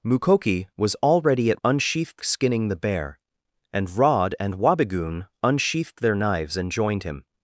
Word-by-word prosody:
Mukoki 120 - +2
was 105 -1 +2
already 140 -7 +4
at - - -4
unsheathed 145 +6 0
skinning 115 -5 +2
the 95 - -2
bear, 75 -9 -4 0.5
and 95 -2 -2
Rod 115 -2 +2
and 100 -1 -4
Wabigoon 95 - 0
unsheathed 145 +6 0
their 110 -3 +2
knives 95 -6 -2
and 90 -1 -4
joined 105 -3 -1
him. 75 -5 -10
105 Hz, 145 wpm, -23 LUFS, 95-130 Hz, 0.5 s, already